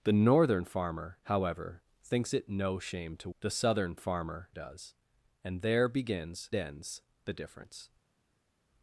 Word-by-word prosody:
The 105 - +5
Northern 110 - +7
farmer, 90 -1 -5
however, 95 -5 -1 0.2
thinks 120 +2 0
it 135 - 0
no 95 -2 -1
shame 85 -3 -7
to 95 - -10
the 105 - -2
Southern 105 -7 +2
farmer 85 -3 -5
does; - - -13 0.5
and 90 -1 -6
there 115 +2 +5
begins 110 - -4
ends 70 +1 -4 0.2
the - - -4
difference. - - -13
95 Hz, 130 wpm, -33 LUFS, 85-110 Hz, 0.5 s, Northern